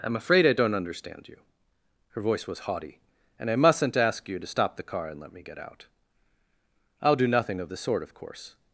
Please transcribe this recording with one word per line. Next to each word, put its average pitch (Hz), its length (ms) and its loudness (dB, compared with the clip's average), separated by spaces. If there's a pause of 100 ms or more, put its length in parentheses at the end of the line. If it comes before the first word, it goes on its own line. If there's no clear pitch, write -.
"I'm 117 140 -4
afraid 175 300 4
I 139 80 6
don't 113 200 2
understand 87 540 -8
you." - 120 -20 (680)
Her 117 120 -8
voice 107 260 -2
was 90 120 -8
haughty. 82 400 -8 (400)
"And 117 100 -4
I 113 60 0
mustn't 147 400 4
ask 117 320 0
you 92 120 -6
to 87 80 -10
stop - 280 0
the - 80 -12
car 85 240 -6
and 76 120 -12
let 76 120 -14
me 87 120 -18
get - 160 -14
out." - 280 -16 (1160)
"I'll 147 140 6
do 127 120 4
nothing 113 320 2
of 87 80 -6
the 92 80 -10
sort, 101 260 -2
of - 120 -14
course. - 420 -16 (180)